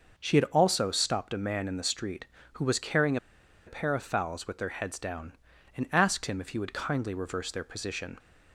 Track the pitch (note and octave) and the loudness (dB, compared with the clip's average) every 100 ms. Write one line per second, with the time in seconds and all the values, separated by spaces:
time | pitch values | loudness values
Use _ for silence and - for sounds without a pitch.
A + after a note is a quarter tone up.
0 | - - - D3+ C#3 D3+ F#3 - G2 - | -20 -10 6 6 6 6 6 6 2 2
1 | - G#2+ - G#2 G2+ G#2 G2 F#2 - - | 2 0 -2 -2 0 0 0 -2 -2 -2
2 | G#2 E2+ - - - - C3 A#2 - D#3 | -4 -6 -12 -20 -20 -2 0 0 2 2
3 | D3+ C3 - - - - - - D3+ C#3+ | 4 2 -4 -20 -20 -20 -18 -4 -2 -2
4 | - A2 E2+ F2 - - F#2+ - G2 - | 0 0 0 -4 -8 -4 -6 -4 -6 -4
5 | F#2 E2+ D#2+ - - - - - B2+ D#3+ | -6 -6 -8 -14 -20 -20 -14 -6 0 2
6 | F#3+ - - F#2+ F#2 A#2 G2 - - C#3 | 2 0 -2 -4 -4 -4 -4 -4 -2 -2
7 | G#2+ F#2 F2+ F#2 - F#2+ E2+ - G2+ - | -2 -4 -2 -4 -4 -6 -6 -6 -6 -4
8 | F2 F2+ - - - | -8 -12 -18 -20 -20